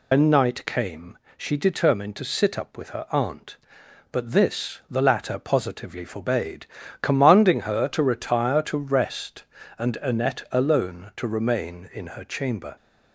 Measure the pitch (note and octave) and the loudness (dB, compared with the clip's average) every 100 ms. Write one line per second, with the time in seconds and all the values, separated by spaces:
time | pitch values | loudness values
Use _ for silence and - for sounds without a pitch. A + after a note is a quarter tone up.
0 | _ C#3 D3+ D3 B2+ A#2+ - - G2+ D#2 | _ 4 6 6 4 -2 -4 -4 -4 -8
1 | F2 - _ _ - D3 F#3+ - D#3+ G#2 | -16 -18 _ _ -4 0 0 2 2 2
2 | G2+ G#2 - - G3+ - - - - A2 | -4 -8 -6 0 0 0 -8 -12 -10 -10
3 | - D3 G#2 C#2+ - - _ - - - | -2 0 0 -4 -16 -20 _ -20 -20 -20
4 | _ B2 A#2+ D3+ G3+ - - - _ B2+ | _ -6 0 2 2 0 -10 -12 _ 2
5 | C3+ A2+ - G2+ - C3 A2+ - F#2+ F2+ | 2 2 -2 -8 0 0 0 -10 -12 -10
6 | F2+ G#2 F#2+ B2+ D#2+ D#2 - - - - | -10 -8 -2 -2 -2 -10 -18 -20 -20 -6
7 | - C#3 C#3+ G3 G3 - G#2+ G#2+ C3+ - | 0 6 8 10 6 2 0 -2 -2 0
8 | C#3 A#2 - A#2+ A#2+ D3 D3+ D3 C#3 C3+ | 0 0 0 0 2 0 0 -6 0 0
9 | - - - - _ - - - B2 - | 0 -4 -12 -16 _ -20 -20 -4 -4 -2
10 | C#3 A#2 B2 - - B2+ C#3 D3 F#2 F2 | -2 0 -2 -4 -2 0 2 2 0 -8
11 | G2 - A#2 A2 A2+ A2+ E2+ F2 F#2+ - | -16 -8 -4 -2 0 0 -4 -10 -12 -10
12 | F2 - F#2 - C3+ G#2 D2+ - _ _ | -10 -12 -10 -6 -4 -4 -6 -14 _ _
13 | _ | _